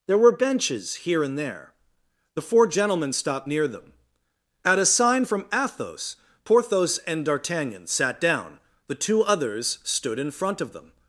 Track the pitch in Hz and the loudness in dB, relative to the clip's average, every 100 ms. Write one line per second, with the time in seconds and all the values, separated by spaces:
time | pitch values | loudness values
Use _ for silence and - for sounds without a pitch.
0 | - 202 233 - 262 262 - 117 92 - | 2 6 6 6 0 0 -2 -6 -8 -10
1 | 175 165 139 139 143 90 67 _ _ _ | -2 -2 -2 -4 -8 -10 -16 _ _ _
2 | _ _ _ - - 226 226 170 208 180 | _ _ _ -12 2 4 4 2 0 0
3 | 143 127 156 135 143 151 147 104 - _ | -2 -4 -4 -4 -4 -2 -2 -4 -18 _
4 | _ _ _ _ _ _ 185 190 185 - | _ _ _ _ _ _ 2 2 2 4
5 | 240 254 247 202 196 233 269 - 101 78 | 4 2 0 -2 -2 -2 -2 -6 -10 -10
6 | - - _ _ - 233 233 196 175 - | -14 -14 _ _ 4 4 4 0 2 -2
7 | - 160 147 143 - 170 139 98 87 - | -4 -4 -2 -2 -2 -4 -4 -8 -8 -2
8 | 131 - 170 139 85 71 _ _ - 143 | -2 0 0 0 -4 -18 _ _ -12 -8
9 | - 220 208 202 127 107 120 - - - | 0 2 2 2 0 -4 -6 -8 -6 -6
10 | 127 113 143 - 190 202 127 82 76 _ | -4 -4 -6 -4 -6 -4 -8 -10 -20 _